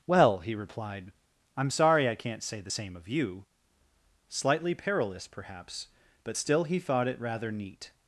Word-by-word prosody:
"Well," 165 - +7
he 110 +6 -5
replied, 100 0 -9 0.4
"I'm 135 +1 0
sorry 155 -1 +6
I 115 - 0
can't 115 -1 -7
say 110 -2 -5
the 100 +1 -13
same 100 -3 -4
of 85 +2 -18
you." 100 - -2 0.8
Slightly 160 +6 +1
perilous 100 - -2
perhaps, 95 -3 -11 0.4
but 115 - -5
still 155 +3 +3
he 180 +2 -1
thought 130 -7 +1
it 130 - -3
rather 115 -1 -4
neat. 100 -3 -10
115 Hz, 165 wpm, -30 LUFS, 100-145 Hz, 0.8 s, Well